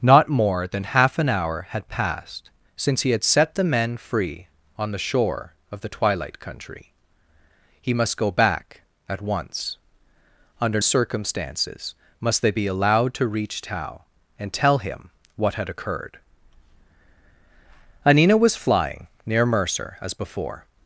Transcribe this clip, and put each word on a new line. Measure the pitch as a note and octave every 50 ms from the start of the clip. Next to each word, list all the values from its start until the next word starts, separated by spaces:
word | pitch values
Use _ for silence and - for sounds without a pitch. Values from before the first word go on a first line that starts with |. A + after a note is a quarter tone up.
| A#2+
Not | B2+ C3 D3+ -
more | - D3+ B2 G#2+ G2+ F#2 F2+ F2+
than | F#2 - G2 G2 - -
half | C3 B2+ C3 - -
an | D#3 C#3
hour | A2 F#2+ E2+ E2 D#2+ E2 F#2 -
had | - A2 - -
passed | - - A2 F2+ - - - - - - _ - _ _ _ _ _
since | - - D3 C3+ - -
he | C3
had | A#2 G#2+ -
set | - - D3 D#3+ - _
the | - F#3
men | E3+ C#3 A#2 A#2 A#2 A#2+
free | - - - - A2+ F#2+ D#2+ - E2+ - _ _ _ _ _ _
on | - G#2+ G#2+
the | G#2
shore | F#2+ - - - C3 A2+ F#2+ C#2 - - - _ _ _ _
of | G#2+ G2+
the | - G#2+
Twilight | - - A2+ G#2+ G2 F2+ D2+ - - _
Country. | - - C2+ - - - - - - _ _ _ _ _ _ _ _ _ _ _ _ _ _ _ _ _ _ _
He | _ B2+ A#2+
must | A#2 A#2 - -
go | - A2+ G#2
back | F#2 - A#2 G2+ E2+ - - _ - - _ _ _ _ _ -
at | G2 F#2+
once. | G2+ G2+ G2+ F2 C#2 - - - - - - _ _ _ _ _ _ _ _ _ _ _ _ _ _ _ _ _
Under | A#2+ A2+ G#2+ G#2+
circumstances | F#2+ - - C3 A#2+ - - G#2+ G2+ - - - D#2+ C2+ - - - - - - - - - _ _ _ _ _
must | A2+ A#2 A2 -
they | - A2
be | F#2+ A2+ G2+
allowed | G2 F#2+ F#2+ G2 G#2 G#2+ A2+ B2 C3 -
to | - C3
reach | A2+ G#2 A2 G#2+ - - -
Tao | - - G#2+ F2 D#2 - - - _ _ _ _ _ _ _
and | - G#2 G2
tell | - - - C#3+ C#3+ C3
him | F#2+ F2+ B1+ B1 - - _ _ _ _ _
what | - G#2 G2+ -
had | - G2 -
occurred. | E2 - - G#2 F2 - - - - - _ _ _ _ _ - _ - _ _ - _ _ _ _ _ _ _ _ _ _ - _ _ _ _ _ - _ - - - - - - _ _
Anina | C#3+ C#3+ D3 D#3+ F#3 G#3+
was | A3 A3+ A3+ -
flying | - - C3+ A2 F#2 D#2+ C#2 - - E2+ _ _ _ _
near | A2 A2 A#2 A#2+
Mercer | A#2+ A#2 G#2 F#2 - - - - - - -
as | G2+ G2 -
before. | - G2+ - - G2+ D#2+ A#1+ - - - _ _ _ _